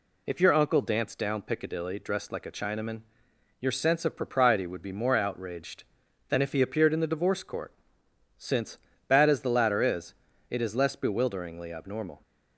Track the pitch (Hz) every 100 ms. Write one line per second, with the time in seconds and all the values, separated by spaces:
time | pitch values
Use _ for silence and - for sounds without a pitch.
0 | _ _ - 135 180 151 151 156 107 110
1 | 110 - 104 107 - 113 98 90 90 98
2 | - 104 - 90 - - 104 107 110 113
3 | 113 _ _ _ _ _ 131 - 160 165
4 | 156 - - - 123 107 87 90 95 95
5 | 123 123 101 - 92 87 82 - _ _
6 | _ _ _ 131 139 139 127 151 156 160
7 | 160 151 185 190 - 90 76 _ _ _
8 | _ _ _ _ - 127 107 - _ _
9 | _ 135 151 131 127 120 113 101 123 90
10 | - _ _ _ _ 123 117 113 139 -
11 | 123 101 127 95 87 82 85 82 98 107
12 | 95 76 _ _ _